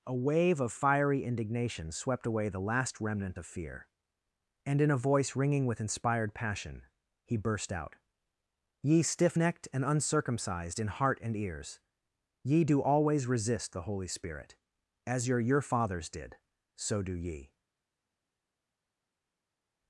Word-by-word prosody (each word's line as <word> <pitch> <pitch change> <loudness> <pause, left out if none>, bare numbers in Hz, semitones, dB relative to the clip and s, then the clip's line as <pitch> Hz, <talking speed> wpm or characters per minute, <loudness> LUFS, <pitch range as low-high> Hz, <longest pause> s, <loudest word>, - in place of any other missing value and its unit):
A 130 - -4
wave 155 +6 +3
of 120 -4 -1
fiery 140 -1 +3
indignation 115 -7 -3
swept 125 +6 -3
away 110 -2 0
the 95 -2 -7
last 120 +6 -1
remnant 100 -4 -4
of 90 - -11
fear, 75 -7 -11 0.8
and 140 +1 +1
in 150 0 +5
a 145 - +4
voice 135 -3 +2
ringing 140 +1 +2
with 115 -1 -2
inspired 110 0 -1
passion, 95 - -6 0.4
he 120 - -2
burst 110 -1 -2
out: - - -7 0.8
"Ye 160 +4 +5
stiff 175 +4 +3
necked 170 +1 +1
and 135 0 -1
uncircumcised 125 - 0
in 110 -2 -2
heart 135 +6 +1
and 115 -1 -4
ears! 95 -9 -7 0.6
Ye 155 +6 +4
do 145 -4 +4
always 150 -1 +4
resist 120 -2 -1
the 95 0 -8
Holy 95 -3 -4
Spirit; 85 - -9 0.5
as 125 0 -1
your 125 -2 +2
your 135 +5 +3
fathers 95 -12 -1
did, - - -12 0.4
so 105 -2 -2
do 95 -1 -5
ye. 75 -5 -9
120 Hz, 140 wpm, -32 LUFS, 100-140 Hz, 0.8 s, in